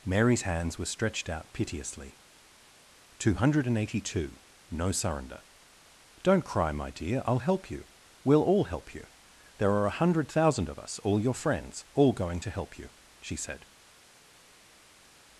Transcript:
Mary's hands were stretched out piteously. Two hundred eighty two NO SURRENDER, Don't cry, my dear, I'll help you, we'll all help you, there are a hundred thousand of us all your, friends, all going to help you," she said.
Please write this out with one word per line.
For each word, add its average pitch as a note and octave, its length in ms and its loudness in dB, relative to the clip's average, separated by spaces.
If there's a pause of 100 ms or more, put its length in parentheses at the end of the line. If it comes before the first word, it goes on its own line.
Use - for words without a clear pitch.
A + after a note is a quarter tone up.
Mary's A2+ 380 4
hands E2+ 380 -4
were F2+ 60 -6
stretched - 440 -4
out D#2+ 240 -10
piteously. C#2+ 640 -8 (1000)
Two G#2+ 160 4
hundred C#3 320 2
eighty A2 480 -2
two C#2 240 -4 (320)
NO E2+ 220 -2
SURRENDER, C#2 500 -4 (800)
Don't F#3 200 4
cry, E2 280 0
my D2 180 -4
dear, F#2+ 360 -4
I'll B2 200 0
help F#3+ 240 -2
you, - 160 -10 (380)
we'll D3 180 6
all F#3+ 220 4
help - 320 -6
you, - 100 -12 (520)
there G2+ 140 4
are G#2 140 2
a G2+ 120 -2
hundred D#3+ 320 2
thousand D3+ 400 2
of C#2 100 -12
us - 220 -12
all G#2 200 2
your, B2 140 2
friends, D#2 500 -4 (120)
all C#3 160 6
going F2 300 -4
to E2+ 100 -6
help - 280 -6
you," - 120 -14 (320)
she - 160 -8
said. - 300 -12 (1700)